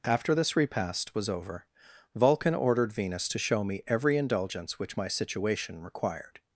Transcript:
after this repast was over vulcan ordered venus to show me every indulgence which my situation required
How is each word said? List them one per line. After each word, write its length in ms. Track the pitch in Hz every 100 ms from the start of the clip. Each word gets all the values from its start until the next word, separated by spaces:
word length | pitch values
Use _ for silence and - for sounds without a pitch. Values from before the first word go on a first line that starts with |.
after 300 | - 117 -
this 240 | 156 160
repast 580 | - 143 123 90 87 -
was 160 | 107 104
over 380 | 92 90 87 _ _ - - _
vulcan 400 | 107 127 151 170
ordered 380 | 165 127 120 117
venus 340 | 107 95 90 -
to 100 | -
show 260 | - 107
me 180 | 101 98 -
every 280 | 117 147 147
indulgence 640 | 139 107 95 92 85 -
which 180 | 98
my 120 | - 92
situation 760 | - 101 - 104 101 - 85
required 580 | 82 - 101 80 - - _